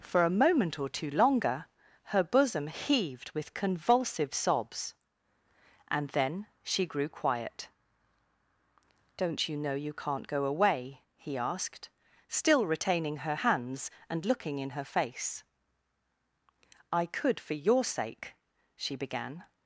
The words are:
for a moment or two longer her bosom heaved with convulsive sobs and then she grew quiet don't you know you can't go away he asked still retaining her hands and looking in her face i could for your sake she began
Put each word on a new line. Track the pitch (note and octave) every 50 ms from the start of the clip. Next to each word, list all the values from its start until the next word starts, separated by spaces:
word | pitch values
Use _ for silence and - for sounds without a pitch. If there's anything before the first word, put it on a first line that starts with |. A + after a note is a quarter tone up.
for | - - - F3+ E3+
a | E3+
moment | F3+ G3+ C4 E4 F#4 D4 F#3+ E3 -
or | - C#3 C3+
two | - - E3 D3
longer | C#3 D#3+ A3 C#4 C#4 A#3+ - B2+ B2 D3+ E3+ _ _ _ _ _ _ _ _
her | - - G3 F3
bosom | - - C4 C#4+ B3 - D#3 C#3+
heaved | D#3 - - - - C#4+ B3+ G3 D3 B2+ B2 - -
with | _ D3+ D#3 - _
convulsive | - - F#3+ F#3 E3 - - A#3+ B3+ B3+ - - - D3+ C3+ -
sobs | - - F#3+ D#3 B2 A2 - - - - - - _ _ _ _ _ _ _ _ _ _ _ _ _ _ _ _ _ _
and | - D3+ D3 D3 C#3+
then | - D3 C3 C3+ D#3+ G3 G#3 _ _ _ _
she | - - - F#3
grew | D#3+ - C#3+ C#3+
quiet | D#3 - - - C#3+ B2 A#2+ A#2 - _ - - - _ _ _ _ _ _ _ _ _ _ _ _ _ _ _ _ _ _ _ _ _ _ _ _ _ _ _ _ _
don't | - F#3 E3+ D#3+ E3 -
you | - D3+
know | D3 D3 D3 C#3
you | C#3+ D3 D3 D3
can't | - - D3+ C#3 C3+ -
go | - D3 C#3 C#3
away | C#3 C#3+ D#3+ G3+ G3+ E3 B2+ B2 C3 C#3 - _ _ _
he | _ - E3 C#3
asked | B2 A#2+ C3+ E3+ F#3 - - - - - - _ _ _ _ _ _ _
still | _ - - - D#4 D#4 C4+ G#3+
retaining | D#3+ D#3+ - - G3+ F3 E3+ D#3+ D3+ D3+
her | C#3+ C3 D#3 D3+
hands | D#3 - B3 G3 C3+ A#2+ B2+ C3 C#3 - - - - - _
and | E3 E3 D#3
looking | G#3+ B3+ - - D#3+ C#3+ C#3
in | C3+ C3+
her | B2+ D3 C#3
face | - - F3+ D3+ A#2+ B2 - - - - - _ _ _ _ _ _ _ _ _ _ _ _ _ _ _ _ _ _ _ _ _ _ _ _ _ _ - _ _ _ -
i | E3+ F3
could | E3+ - - - C#4 - -
for | - - D3+
your | D3+ C#3+ G3 A#3+ C4 A#3+
sake | - - - A2+ A2+ - _ - - - _ _ _ _ _ _ _ _
she | - - - C#3
began | B2+ C#3 B2+ - A#2+ A#2 B2 C#3 F3 - _ _ _ _